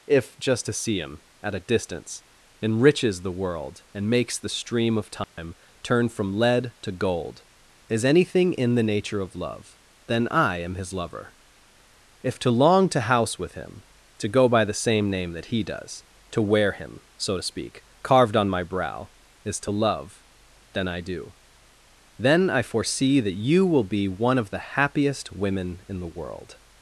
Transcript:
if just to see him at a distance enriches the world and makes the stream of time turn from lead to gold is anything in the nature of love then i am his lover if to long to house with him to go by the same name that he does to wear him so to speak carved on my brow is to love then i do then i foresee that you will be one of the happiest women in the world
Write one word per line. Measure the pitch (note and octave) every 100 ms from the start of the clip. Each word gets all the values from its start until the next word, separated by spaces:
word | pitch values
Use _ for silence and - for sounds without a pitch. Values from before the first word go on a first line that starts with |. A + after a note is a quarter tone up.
| -
if | C#3 - -
just | - B2
to | -
see | - - G2
him | D2 D#2 _ _
at | G#2
a | G2
distance | E2+ A2+ - E2 - - _ _ _ _
enriches | A2 A2 C#3 D3 A#2 F2+
the | F#2+
world | F2+ F#2+ E2+ C#2 - -
and | G2+ G#2
makes | B2 A#2+ -
the | G#2
stream | - - A#2 A2+ A2
of | G2
time | - G2+ - E2+ - - _
turn | - A#2+ A#2+
from | - G2 G2
lead | A#2 B2 B2 _
to | -
gold | F2+ G2 F2 D2+ - - _ _ _ -
is | A2+
anything | C3 D#3+ F3+ F#3 F3+
in | - B2
the | A#2+
nature | A2 G#2 - G#2
of | F#2
love | F#2 D#2+ A1 - - _ _ -
then | A#2 A#2
i | D#3+ C3+ F2
am | E2+
his | F2+ F#2
lover | F#2+ E2 G#1 - _ _ _ _ _ _ _ _ _
if | C3 -
to | C3
long | A#2+ D3+ F#3+ F#3
to | D3+
house | A2 B2 A2+ -
with | E2+
him | - E2+ F2+ - - _ -
to | A2+
go | B2+ B2+
by | A#2
the | G#2
same | - - G#2+ G2+
name | F#2+ F2
that | E2
he | - A2+
does | E2 C#2+ - - _ _ _
to | -
wear | G2+ G#2+ G2+
him | - A#1+ A#1 _ -
so | -
to | F#2
speak | - F#2 B1 - - -
carved | - C3 B2
on | G#2+ G2+
my | F#2
brow | E2+ F#2 D#2+ G#1 F2+ _ _ _
is | G#2+ -
to | -
love | G#2 A2 E2 E2 - _ _ _ _ _
then | G2+ F#2
i | F2
do | F2 E2+ - - _ _ _ _ _ _ _ -
then | A#2 E3 F#3+
i | B2+
foresee | - A2+ G#2+ - C3+ C#3
that | G#2 F2+
you | A#2 F3 F#3+
will | D3+
be | F#2+ G#2 G2
one | F#2 A#2 B2+
of | G#2
the | F#2 - -
happiest | C#3+ D3+ C#3+ C3+ -
women | F#2 G2 F#2+ F2+ F2+ -
in | F#2+
the | F2
world | E2+ C2+ G1+ - - - _